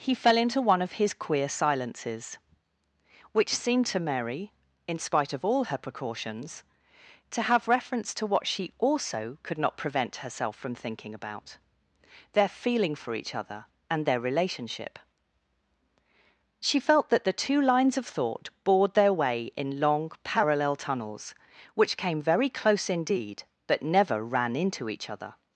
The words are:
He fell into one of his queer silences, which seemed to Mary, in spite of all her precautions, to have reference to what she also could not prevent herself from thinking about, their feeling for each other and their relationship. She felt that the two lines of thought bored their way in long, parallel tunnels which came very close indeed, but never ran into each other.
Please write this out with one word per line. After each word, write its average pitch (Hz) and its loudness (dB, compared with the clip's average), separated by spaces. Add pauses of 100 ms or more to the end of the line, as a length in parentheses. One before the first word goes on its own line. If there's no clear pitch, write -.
He 262 0
fell 226 4
into 233 2
one 190 4
of 180 -4
his 208 0
queer 139 0
silences, 123 -4 (920)
which - 2
seemed 247 2
to 190 -2
Mary, 139 -4 (360)
in 170 -4
spite 147 0
of 139 -6
all 247 2
her 143 -4
precautions, 117 -8 (680)
to 233 -4
have 233 2
reference 247 0
to - -4
what 196 0
she - -6
also 143 -2
could 156 -6
not - 0
prevent 135 -4
herself 117 -6
from 127 -8
thinking 113 -10
about, 104 -12 (720)
their 202 4
feeling 208 0
for 123 -8
each - -8
other 107 -8 (260)
and 151 0
their 127 2
relationship. 127 -4 (1600)
She - 0
felt 302 4
that - 4
the - 0
two 285 2
lines 262 4
of 247 -4
thought 117 -4 (140)
bored 190 4
their 202 6
way 123 0
in 139 -4
long, 151 2 (100)
parallel 147 2
tunnels 113 -6 (400)
which 214 2
came 165 -2
very 170 2
close - 2
indeed, 156 -2 (240)
but - 0
never 156 2
ran 120 0
into 156 -2
each - -8
other. 101 -12 (200)